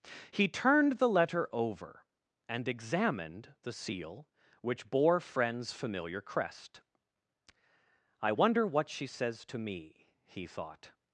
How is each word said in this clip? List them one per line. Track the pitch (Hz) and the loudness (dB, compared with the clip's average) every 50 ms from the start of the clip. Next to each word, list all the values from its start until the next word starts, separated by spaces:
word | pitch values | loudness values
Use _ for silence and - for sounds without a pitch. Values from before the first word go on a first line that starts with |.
| - - - - - - | -16 -16 -16 -16 -16 -6
He | - - 202 | 2 2 2
turned | 190 - - - 254 285 302 285 285 262 | 2 2 2 4 6 6 8 6 4 4
the | - 262 240 | 4 2 4
letter | 202 180 170 165 - 170 - - | 6 4 4 4 2 -2 -2 0
over | - 117 117 117 101 87 90 - - - _ _ _ _ _ _ _ _ _ | 0 0 0 0 -2 -6 -10 -14 -14 -20 _ _ _ _ _ _ _ _ _
and | - 117 120 123 | -6 -6 -4 -2
examined | 131 123 117 113 110 160 180 226 220 143 95 82 78 80 95 - - - _ | -4 -4 -4 -4 -2 0 2 2 2 0 -2 -6 -8 -10 -14 -16 -18 -20 _
the | _ 123 | _ -10
seal, | 113 - - - 107 90 80 80 90 127 156 _ _ _ _ _ _ _ | -10 -8 -6 -6 -6 -6 -6 -10 -10 -14 -16 _ _ _ _ _ _ _
which | - 117 123 - - - | -2 -2 -2 -2 -4 -2
bore | - 135 147 165 175 175 | 2 4 4 6 4 2
friend's | - - - 131 120 117 117 120 120 - | 0 -4 0 0 0 2 0 -4 -6 -8
familiar | - - - 117 101 92 82 85 85 101 | -8 -6 -4 -4 -2 -4 -4 -4 -6 -6
crest. | - - - 165 101 82 - - - - - - _ _ _ _ _ _ _ _ _ _ _ _ _ - _ _ _ _ _ _ _ _ _ _ _ _ _ _ | -8 -2 -2 -2 -2 -2 -8 -14 -20 -20 -20 -20 _ _ _ _ _ _ _ _ _ _ _ _ _ -20 _ _ _ _ _ _ _ _ _ _ _ _ _ _
"I | - 107 | -2 0
wonder | 107 104 180 226 226 233 226 | 4 4 4 4 4 2 0
what | 196 139 147 151 - | 2 2 0 0 0
she | - - 143 | -6 -8 -8
says | 127 - - 127 120 117 113 - | -8 -4 -2 -2 -2 -2 -6 -12
to | - - | -10 -8
me?" | 117 110 107 98 87 78 78 - _ _ _ _ _ _ | -6 -4 -4 -6 -8 -10 -14 -20 _ _ _ _ _ _
he | _ - 101 90 | _ -10 -10 -10
thought. | 85 - - 85 80 78 _ - - _ _ _ _ | -8 -8 -8 -10 -10 -12 _ -20 -20 _ _ _ _